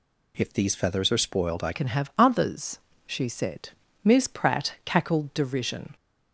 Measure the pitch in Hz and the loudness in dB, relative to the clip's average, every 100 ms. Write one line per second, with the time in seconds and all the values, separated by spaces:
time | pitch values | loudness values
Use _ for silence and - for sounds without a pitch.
0 | _ _ _ - 110 - 98 - 95 92 | _ _ _ -4 -2 0 0 0 -2 0
1 | 95 117 - 98 85 85 82 - 127 127 | 0 0 0 0 0 -2 -4 -4 -2 -2
2 | 143 - 254 233 160 - - - _ _ | -2 4 4 6 -2 -4 -12 -14 _ _
3 | - - 123 - 104 73 - _ _ _ | -14 -6 -4 -4 -6 -6 -18 _ _ _
4 | 202 254 - - 139 131 - - - 180 | 4 4 4 0 0 0 -4 -10 0 0
5 | - 160 147 165 131 135 117 123 - - | 2 -2 -2 -4 -2 -2 -4 -8 -12 -18
6 | _ _ _ | _ _ _